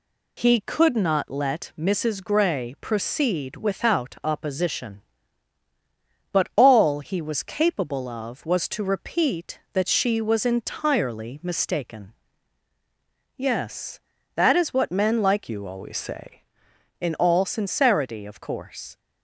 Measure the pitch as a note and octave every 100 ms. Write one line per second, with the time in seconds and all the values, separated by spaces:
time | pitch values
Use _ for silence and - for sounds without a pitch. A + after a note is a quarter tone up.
0 | _ _ _ - A#3+ A#3+ - - D#4+ B3
1 | F3 D#3 - C#3 C#3 D3+ - - E3+ G3+
2 | A#3 G3 F#3+ G#3 G3 C#3+ A#2+ - - G#3
3 | - - C4+ E3 C3 C3 G#3+ - A#3+ E3
4 | B2 - D#3 D3+ D3+ C#3 E3+ - A2+ G2
5 | _ _ _ _ _ _ _ _ _ _
6 | _ _ _ G3 F#3 - C4+ B3 D#3+ D3
7 | - F#3 D3+ D3 - - E4+ - D#3 C#3
8 | B2+ A#2 A2+ B2+ D#3 F3+ - - F#3+ G3
9 | - - D#4 E3+ - - _ F#3+ F3+ -
10 | A#3+ A3+ G#3+ A3 B3 A#3+ - - D4+ C4
11 | C3 A2 A2+ C#3+ F3 E3+ - D#3+ A#2+ A2
12 | F#2+ _ _ _ _ _ _ _ _ _
13 | _ _ _ - C4 G#3+ A2 - - -
14 | _ _ _ - F#3 D#4 F4 B3+ - F#3+
15 | G#3+ A#3 G3 G#3 - G#2 G2 F#2+ G2+ -
16 | - - - - _ _ _ _ _ _
17 | F3 - F3 F3 F#3+ - G3+ - C4 F3+
18 | C3 A2 G2+ - - A#2 - - - -
19 | _ _